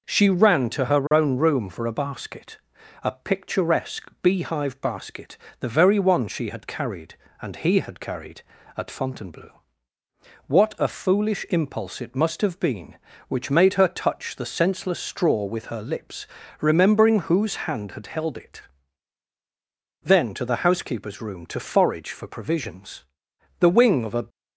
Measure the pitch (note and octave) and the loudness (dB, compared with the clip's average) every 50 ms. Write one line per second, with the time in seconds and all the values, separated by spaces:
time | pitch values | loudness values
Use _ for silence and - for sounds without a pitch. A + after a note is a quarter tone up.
0 | _ - - - G#3 G3 F#3+ F3 G#3 G#3 F3+ C#3+ B2+ A2 - - C3 A#2+ C#3+ C#3+ | _ -6 0 2 4 4 6 6 6 6 6 4 2 0 0 -2 0 2 2 2
1 | C3+ C#3+ D3+ D#3 D#3 C#3+ C3 B2 D3+ D#3+ D3 B2+ G#2 F#2 - - A#2 A#2 A2+ D3+ | 2 4 2 4 4 2 2 2 2 2 2 2 -2 -4 -6 -4 -4 -4 -2 -4
2 | C#3 C#3 C3 - - - - - - - - _ _ _ _ _ - - - - | -4 -4 -6 -10 -12 -14 -14 -16 -16 -18 -20 _ _ _ _ _ -20 -20 -20 -4
3 | - B2+ - _ _ - F#3+ F#3+ - - - G3 F3 D#3+ D#3+ B2+ - - - - | -4 -4 -4 _ _ -2 -2 -2 -2 -4 -2 -2 2 2 0 0 0 -6 -12 -14
4 | - - _ _ - F#3 G3 F#3 C#3+ - E3+ D3+ D3 C#3+ B2+ _ - B2+ G#2+ F#2+ | -14 -16 _ _ 2 2 2 2 -2 -4 -2 -2 -2 -4 -4 _ -4 -4 -4 -4
5 | - - _ - - _ - _ - - - _ - A#2+ A2 D3 F3 G3 G#3+ G#3 | -12 -14 _ -16 -16 _ -20 _ -20 -20 -12 _ -8 0 4 4 6 6 4 4
6 | F3+ F#3 F3+ D3+ A#2 G2 - - B2 G2+ - A2 - - - - D3 B2 G2 E2+ | 4 4 4 4 0 -4 -4 -6 -6 -6 -6 -10 -12 -12 -8 -6 -4 -4 -6 -8
7 | D#2+ - - _ _ _ _ _ - G#2 - - - D#3+ G3+ F3+ - - F#2 - | -12 -16 -20 _ _ _ _ _ -10 -10 -10 -2 0 2 2 2 0 -2 -12 -10
8 | - - F2+ E2 D#2 D#2 D#2+ - _ _ - - - - - - F#2+ - - - | -8 -8 -8 -8 -8 -12 -16 -18 _ _ -20 -20 -20 -12 -8 -8 -8 -8 -4 -4
9 | C3 C3 C3 - G#2 F2+ D#2 - - - _ _ _ _ _ _ _ _ _ _ | -4 -4 -4 -8 -12 -12 -12 -14 -18 -20 _ _ _ _ _ _ _ _ _ _
10 | _ _ _ _ _ - - - _ - C3 F3 G#3+ G#3+ - - D3 C3 - - | _ _ _ _ _ -20 -20 -20 _ 2 4 4 4 4 2 -2 -2 -2 -2 -2
11 | - F#3+ F#3+ G3+ G#3+ G#3+ G#3 - - - F#3+ E3 D3+ C3 - A#2 G2+ F#2 - - | 0 0 2 2 2 -2 -2 -4 -4 -2 0 0 0 -2 -4 -8 -8 -8 -8 -10
12 | B2+ A2+ - B2+ D3+ D#3+ - - G#3+ G3 E3+ _ - D3+ A2+ F#2+ D#2+ D2+ - - | -10 -6 0 0 0 0 0 -2 -2 -2 -2 _ -2 -2 -2 -4 -8 -14 -18 -20
13 | _ _ - - - _ C3+ B2 - - C#3 D#3+ F#3 F#3+ - F#3+ F#3+ F3+ _ - | _ _ -20 -20 -8 _ -6 -6 -2 2 4 4 4 4 6 4 2 2 _ -2
14 | - D#3+ - _ - - - - D3+ - - - E3 F#3+ F#3 - - F#3 F3 - | -2 -2 -2 _ -12 -14 -10 -8 -10 -8 0 0 0 0 0 -2 -4 -6 -6 -6
15 | - - - - F3+ D#3+ B2 G#2+ G2+ G2 A2 A2+ - - A#2 A2 G#2 B2+ D#3+ - | -8 -12 -4 0 2 2 2 2 0 -4 -4 -6 -6 -6 -8 -8 -6 -6 -6 -6
16 | _ _ - - - _ - - - - - _ - D3+ D#3 E3 F#3 G#3 G#3+ G3+ | _ _ -16 -16 -16 _ -20 -20 -20 -20 -10 _ 2 2 4 6 6 4 6 6
17 | A3 A3+ A3+ G3+ D3+ - E3+ G3 G#3+ G#3 - - - - D3 A2+ G#2 G2+ - A#2+ | 4 4 4 2 2 2 2 2 2 -2 -6 -8 -6 -6 -4 -4 -6 -8 -10 -12
18 | G#2+ - - E3 D#3 D#3+ A#2+ - - _ - - - _ _ _ _ _ _ _ | -14 -8 -8 -4 -4 -4 -6 -8 -16 _ -20 -20 -20 _ _ _ _ _ _ _
19 | _ _ _ _ _ _ _ _ _ _ _ _ _ _ _ _ _ _ _ _ | _ _ _ _ _ _ _ _ _ _ _ _ _ _ _ _ _ _ _ _
20 | _ D3+ F#3+ F3 C3+ A2 F#2 - C3 A2+ A#2+ - - F3 F#3 - - - B2+ G#2 | _ 4 4 4 4 0 -4 -6 -2 -2 -2 2 2 2 2 2 -2 -6 -6 -6
21 | - G#2+ G2+ - A#2 G#2+ F#2+ F2 E2+ - - B2+ - - - G3 F#3 C#3 F#2+ E2+ | -6 -10 -10 -8 -8 -8 -8 -8 -10 -8 -8 -10 -8 0 2 4 4 4 0 -4
22 | E2 - - - - - - A#2+ G2+ A2+ E3 D#3+ - G2+ F2 F#2 G2+ - - - | -10 -12 -12 -12 -14 -12 -12 -10 -4 -4 -4 -4 -4 -8 -12 -14 -16 -18 -18 -18
23 | _ _ _ _ _ _ _ _ _ _ _ _ F3+ F3 F3+ A3+ B3+ A#3+ E3+ B2+ | _ _ _ _ _ _ _ _ _ _ _ _ 4 6 6 6 6 6 4 2
24 | A2 A2 G#2+ A#2+ A2 - _ _ _ _ _ | 0 -2 -2 -4 -4 -4 _ _ _ _ _